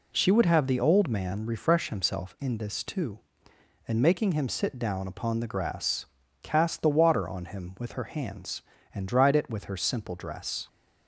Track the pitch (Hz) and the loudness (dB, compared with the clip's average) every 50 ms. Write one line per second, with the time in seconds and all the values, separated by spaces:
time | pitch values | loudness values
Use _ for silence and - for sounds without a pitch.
0 | _ _ - - - 180 202 226 214 175 170 160 135 131 131 123 107 143 180 208 | _ _ -6 0 2 4 4 6 6 6 4 4 4 2 2 2 4 4 4 4
1 | 196 143 113 101 95 90 95 104 110 113 117 - - - 170 165 - - - 95 | 4 2 0 0 0 0 -2 -2 -2 -4 -4 -2 2 2 2 2 2 -4 -4 -4
2 | - - 98 92 90 - - _ 139 131 120 107 110 104 - - - - - 196 | -2 -2 -2 -4 -6 -8 -10 _ -4 -4 -2 -2 -4 -6 -6 -8 -10 -6 -4 -4
3 | 165 117 98 - _ _ _ _ _ - _ _ _ _ _ _ _ - 113 110 | -4 -4 -6 -10 _ _ _ _ _ -20 _ _ _ _ _ _ _ 0 2 4
4 | 123 160 185 - 220 196 160 156 139 123 - - - - - 120 117 107 98 95 | 6 4 4 4 2 2 2 2 0 -2 -2 -2 -2 -4 -2 -2 -2 -2 0 -2
5 | 95 95 90 - - 113 113 113 117 113 - 95 87 78 - 92 - - - - | -4 -6 -6 -4 -2 0 0 0 -2 -2 -2 -2 -2 -2 -4 -4 -6 -6 -6 -6
6 | - _ _ _ _ _ _ _ - - - 156 170 165 - - - 156 143 151 | -8 _ _ _ _ _ _ _ -6 0 2 2 2 2 -2 0 0 2 4 6
7 | 165 165 - - 90 - 98 92 90 - 104 98 90 90 95 - 120 - - 135 | 4 4 4 2 0 -2 -4 -6 -6 -6 -6 -6 -6 -8 -6 -8 -8 -6 -4 -6
8 | 113 - - 156 139 104 - 90 90 - - - _ _ _ _ _ _ - 104 | -8 -6 -6 -6 -6 -6 -8 -10 -10 -10 -10 -12 _ _ _ _ _ _ -8 -6
9 | 95 92 120 127 135 143 139 151 - - 113 101 - - 98 92 - - - 113 | -4 0 4 4 6 6 4 2 0 0 -6 -6 -4 -6 -6 -4 -4 -4 -4 -4
10 | - - 90 87 - 80 78 82 - - - - - _ _ _ _ _ _ _ | -4 -6 -8 -6 -6 -8 -8 -8 -8 -10 -10 -10 -10 _ _ _ _ _ _ _
11 | _ | _